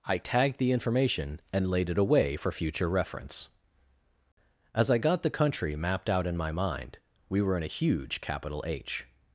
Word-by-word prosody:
I - - +1
tagged 130 +2 +2
the 130 -1 +2
information 120 - +1
and 95 -1 +1
laid 90 -1 +1
it 85 - -2
away 100 -8 +4
for - - -2
future 80 +2 -2
reference. 95 0 -1 1.3
As 115 +4 +4
I 120 - +5
got 160 +8 +2
the 160 - +2
country 140 - 0
mapped 90 +5 -2
out 90 -1 +2
in 85 -1 -2
my 80 -1 -2
mind, 80 -8 -4 0.3
we 95 +2 +2
were 95 -2 +1
in 85 - -2
a 75 - -6
huge - - 0
capital 75 0 -5
H. - - -5
95 Hz, 180 wpm, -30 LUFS, 80-120 Hz, 1.3 s, I